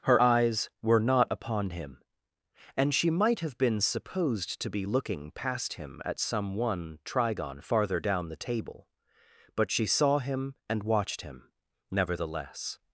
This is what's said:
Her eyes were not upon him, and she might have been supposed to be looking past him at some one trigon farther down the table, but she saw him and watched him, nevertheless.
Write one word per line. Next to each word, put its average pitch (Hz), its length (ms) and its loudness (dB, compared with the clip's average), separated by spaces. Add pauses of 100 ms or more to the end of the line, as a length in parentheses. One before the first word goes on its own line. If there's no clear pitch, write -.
Her 123 200 6
eyes 120 500 4 (140)
were 113 160 6
not 123 320 4
upon 104 400 -2
him, 76 300 -10 (760)
and 139 160 2
she 170 160 2
might 202 300 2
have 151 180 -6
been 113 240 2
supposed 117 760 -2
to - 100 -4
be 98 160 -2
looking 95 480 -2
past - 440 -6
him 71 300 -10
at - 140 -4
some 101 360 -2
one 90 500 -2
trigon 87 580 -2
farther 98 380 2
down 92 260 0
the 80 100 -8
table, - 520 -6 (680)
but 110 160 2
she 110 140 0
saw 143 340 2
him 135 360 -4 (140)
and 110 140 0
watched 104 380 0
him, 65 320 -14 (380)
nevertheless. 82 840 -2 (160)